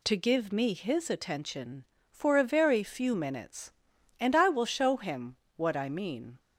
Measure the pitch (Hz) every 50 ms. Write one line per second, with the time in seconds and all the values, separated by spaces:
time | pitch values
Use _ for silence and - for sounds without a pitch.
0 | _ - 220 185 - 233 254 262 220 196 202 214 240 240 180 - - 208 294 339
1 | 320 - 202 160 - - 156 143 147 - - 143 123 117 127 135 127 _ _ _
2 | _ _ _ - - 294 285 285 269 233 294 311 320 311 254 214 196 - - -
3 | 254 254 240 180 151 135 135 123 95 - - - - - _ _ _ _ _ _
4 | _ _ _ _ 233 254 277 311 359 392 311 240 233 220 - - - - 269 -
5 | 196 190 143 127 120 123 127 _ _ _ _ - 160 165 151 143 139 135 143 175
6 | 208 180 139 113 123 123 120 127 _ _ _